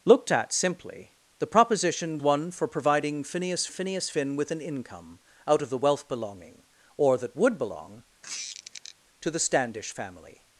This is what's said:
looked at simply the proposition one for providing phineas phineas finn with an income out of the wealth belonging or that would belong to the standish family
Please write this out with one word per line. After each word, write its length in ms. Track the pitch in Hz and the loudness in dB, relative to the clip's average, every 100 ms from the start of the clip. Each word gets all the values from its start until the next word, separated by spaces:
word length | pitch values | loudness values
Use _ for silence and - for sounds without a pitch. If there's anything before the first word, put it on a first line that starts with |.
looked 280 | 277 269 - | 8 6 8
at 200 | 135 110 | 0 2
simply 600 | - 185 175 - 92 - _ _ _ | -2 -2 -4 -10 -16 -18 _ _ _
the 80 | |
proposition 720 | 147 208 233 208 175 - 165 156 | 2 4 6 4 0 -2 -6 0
one 300 | 143 143 170 | 2 2 0
for 160 | - 156 | -4 -4
providing 560 | 156 143 147 147 147 | 0 2 2 2 -4
phineas 440 | 135 180 180 170 - | -6 -6 -4 -4 -6
phineas 420 | - 185 190 - | -6 -6 -4 -4
finn 260 | 156 139 | -2 -2
with 160 | 143 135 | -2 -4
an 100 | 160 | -4
income 600 | 151 139 117 90 82 85 _ _ - | -6 -8 -10 -16 -18 -20 _ _ 0
out 160 | 151 | 2
of 60 | 135 | 2
the 100 | 127 | 0
wealth 300 | 143 143 - | 2 2 -4
belonging 540 | 123 107 95 80 - _ _ _ - | -8 -8 -10 -20 -20 _ _ _ 2
or 200 | 143 127 | 2 2
that 200 | 123 143 | -2 2
would 200 | 247 190 | 2 2
belong 460 | 113 80 80 110 _ _ - - - - - - - - _ _ | -6 -6 -14 -20 _ _ -14 -12 -12 -14 -16 -18 -18 -20 _ _
to 80 | 170 | -6
the 100 | 156 | -2
standish 540 | - 151 120 110 - | 0 0 0 -6 -10
family 480 | - 101 87 73 - _ | -10 -12 -14 -20 -20 _